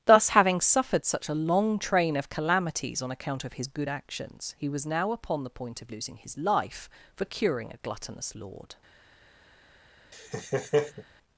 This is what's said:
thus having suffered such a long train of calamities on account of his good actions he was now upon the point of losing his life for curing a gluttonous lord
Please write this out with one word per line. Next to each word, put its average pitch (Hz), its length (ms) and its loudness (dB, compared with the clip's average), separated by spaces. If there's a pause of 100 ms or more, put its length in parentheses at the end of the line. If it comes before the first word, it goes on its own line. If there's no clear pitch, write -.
thus 214 240 10
having 185 340 6
suffered - 420 2
such - 240 -4
a 151 60 -2
long 185 440 2
train 170 380 2
of 139 140 -4
calamities 156 720 -2
on 127 100 -6
account 135 320 -6
of 123 100 -8
his 127 140 -6
good 143 220 -4
actions - 720 -10
he 147 100 -4
was 143 180 -4
now 170 260 0
upon 160 320 -4
the 123 60 -8
point 120 320 -10
of 117 80 -18
losing 117 280 -10
his - 200 -14
life 165 500 0 (280)
for 196 100 -4
curing 123 460 -2
a 123 100 -14
gluttonous - 540 -8
lord 101 400 -14 (2500)